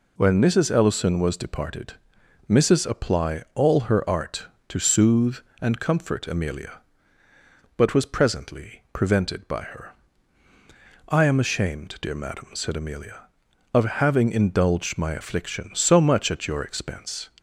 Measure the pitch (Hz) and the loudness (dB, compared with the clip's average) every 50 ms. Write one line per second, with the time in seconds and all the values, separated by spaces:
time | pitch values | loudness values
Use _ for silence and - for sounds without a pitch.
0 | _ _ _ - 98 95 95 95 120 175 175 196 165 - - 120 110 107 - - | _ _ _ 2 2 4 4 6 4 4 4 2 2 2 2 4 4 4 2 2
1 | - 92 87 87 87 90 87 - - - - - 73 76 - - - - - _ | 0 0 0 2 0 0 -2 -4 -10 -10 -8 -8 -8 -8 -8 -12 -14 -14 -18 _
2 | _ _ _ _ _ _ _ _ _ - 101 131 156 - 185 156 - - - _ | _ _ _ _ _ _ _ _ _ 2 4 4 6 4 2 2 2 -4 -6 _
3 | - - 95 85 82 80 80 80 - _ _ - 135 151 156 151 117 113 113 101 | -2 0 0 0 0 -2 -4 -6 -10 _ _ 0 2 2 2 2 2 2 0 0
4 | - - 92 82 76 - - - - - _ _ _ _ - 98 - - - - | 0 0 -4 -4 -4 -8 -12 -14 -14 -16 _ _ _ _ -8 -2 -2 0 4 4
5 | 107 113 117 117 120 123 127 - _ _ _ _ - 113 117 - - - 165 170 | 4 4 4 2 0 -2 -4 -8 _ _ _ _ -4 -4 -4 -2 -2 -2 -2 -2
6 | - - - 65 - - 80 85 80 73 65 67 - - - - _ _ _ _ | -4 -6 -8 -8 -6 -6 -4 -4 -4 -4 -6 -10 -12 -14 -16 -20 _ _ _ _
7 | _ _ _ _ _ _ _ _ _ _ _ _ _ _ _ - 120 110 - 139 | _ _ _ _ _ _ _ _ _ _ _ _ _ _ _ 2 2 4 4 0
8 | 131 - - - 147 120 - 69 67 - 71 69 71 - - _ _ _ _ - | -2 0 0 0 0 0 0 -4 -12 -14 -16 -16 -16 -18 -20 _ _ _ _ -2
9 | - 95 104 98 92 85 87 95 - _ - 57 - - - - - - _ _ | 2 2 2 2 0 -2 -8 -12 -8 _ -8 -8 -8 -12 -16 -16 -18 -20 _ _
10 | _ _ _ _ _ _ _ _ _ _ _ _ _ _ - _ - - - _ | _ _ _ _ _ _ _ _ _ _ _ _ _ _ -20 _ -20 -20 -20 _
11 | _ - 151 156 160 147 135 135 123 - - - 104 87 73 76 71 - - - | _ 0 2 4 4 4 4 2 2 0 0 0 0 -2 -2 -6 -12 -14 -12 -8
12 | - - 73 73 71 65 - - - - - - - - 82 80 78 78 71 71 | -8 -6 -6 -6 -8 -8 -10 -12 -14 -14 -10 -8 -6 -6 -6 -6 -6 -8 -8 -10
13 | - - - - - _ _ _ _ _ _ _ _ _ - 123 110 107 - - | -12 -14 -18 -20 -20 _ _ _ _ _ _ _ _ _ 2 2 2 2 -2 0
14 | 143 147 139 131 117 117 - 113 104 95 87 95 90 90 87 85 - - - - | 0 2 4 4 2 2 4 2 2 4 4 4 4 4 2 0 -2 -6 -6 -4
15 | 82 80 78 - - - - 87 - - - - - - - - - - 170 175 | -4 -4 -4 -8 -8 -6 -6 -6 -6 -6 -10 -10 -12 -10 -6 -2 4 4 6 6
16 | 160 147 135 104 - - 90 - - - 76 73 67 - - - - - - - | 6 4 2 2 0 -2 -4 -4 -4 -6 -4 -6 -6 -8 -10 -10 -10 -10 -12 -12
17 | - - - - - - _ _ | -14 -14 -14 -14 -14 -16 _ _